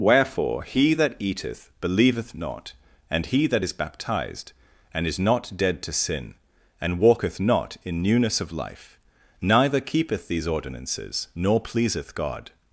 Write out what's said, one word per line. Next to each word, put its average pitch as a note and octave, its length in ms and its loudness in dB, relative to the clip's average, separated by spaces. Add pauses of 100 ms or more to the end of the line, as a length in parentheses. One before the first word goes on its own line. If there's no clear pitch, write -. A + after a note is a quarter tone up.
Wherefore, F2 600 2
he C#3+ 320 2
that D#3 240 0
eateth - 500 -6 (100)
believeth A2+ 540 2
not, C#2+ 400 -8 (380)
and D#2+ 160 -2
he C#3+ 220 2
that A#2 180 0
is F2+ 120 -4
baptized, D2+ 760 -6 (400)
and E2 140 -2
is D#2+ 140 -2
not G#2+ 360 2
dead F2+ 280 0
to - 80 -8
sin, C2 420 -4 (480)
and F2 160 -2
walketh G#2 420 4
not G2+ 460 0
in E2+ 160 -2
newness A2 400 2
of D#2+ 100 -8
life, - 460 -10 (420)
neither C3 400 4
keepeth D3 480 -2
these E2 200 -2
ordinances C2 880 -6
nor G2 240 2
pleaseth A2 560 -2
God. B1+ 340 -6 (240)